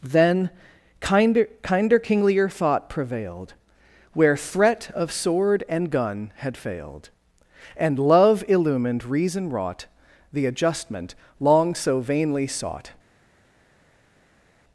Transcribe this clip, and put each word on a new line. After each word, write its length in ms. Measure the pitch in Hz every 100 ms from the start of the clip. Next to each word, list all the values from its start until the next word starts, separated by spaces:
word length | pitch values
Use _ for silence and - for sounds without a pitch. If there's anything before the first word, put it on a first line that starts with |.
Then 480 | 131 160 170 185 185 - - _ _ _
kinder 480 | - 196 226 226 214 -
kinder, 380 | - 190 220 226
kinglier 520 | 226 208 202 196 196
thought 380 | - 165 135 -
prevailed, 640 | - 127 120 98 87 95 - _ _ _ _ _
Where 240 | 156 156 143
threat 520 | - 185 208 220 -
of 160 | - 170
sword 520 | - 190 170 196 202 -
and 220 | 165 175
gun 400 | 135 113 101 107 -
had 200 | 135 120
failed; 520 | 117 87 73 76 - _ _ _ _ _ - -
And 220 | 160 135
love 440 | 143 170 208 208 -
illumined 560 | 190 156 135 123 120
reason 480 | 120 143 180 185 180
wrought 340 | 113 92 90 - _ _ _ _
The 140 | 147 131
adjustment 680 | 127 165 156 - 101 87 - _ _
long 360 | 139 156 170
so 240 | 170 160 131
vainly 480 | 123 147 156 143 135
sought. 460 | - 92 76 - - _ _ _ _ _ _ _ _ _ _ _ _ _ _ _ _ _